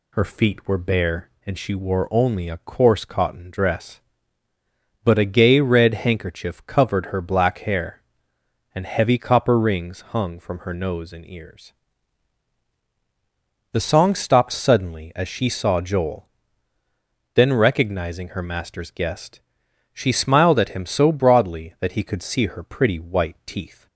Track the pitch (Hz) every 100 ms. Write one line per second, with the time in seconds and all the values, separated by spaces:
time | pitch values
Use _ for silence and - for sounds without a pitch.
0 | _ - 95 - 110 98 - 95 87 92
1 | 85 85 - _ - 92 - 98 95 92
2 | - 113 127 101 85 82 - - 123 101
3 | - - 90 92 90 - 95 85 - -
4 | _ _ _ _ _ _ _ _ _ _
5 | 117 107 101 117 113 139 135 123 117 113
6 | 123 113 92 - 87 - - - 123 95
7 | - 98 87 92 90 - - 95 82 -
8 | _ _ _ _ _ _ _ 98 92 -
9 | 110 123 - 120 - 120 110 92 85 87
10 | - 117 92 85 - 92 - 87 95 87
11 | 82 85 82 90 76 - - _ _ _
12 | _ _ _ _ _ _ _ _ _ _
13 | _ _ _ _ _ _ _ 113 - 156
14 | 185 196 - 127 - - - 113 92 82
15 | 78 - 92 - 123 - 113 90 90 98
16 | 78 - _ _ _ _ _ _ _ _
17 | _ _ _ - 127 127 107 - 110 98
18 | 85 85 87 95 87 85 85 - 85 -
19 | 85 - - - _ _ _ _ _ -
20 | 135 120 - 135 170 127 98 95 92 -
21 | 151 151 131 123 95 82 80 _ - -
22 | - 98 - - 104 - - - 120 85
23 | 85 90 80 - - 104 80 _ _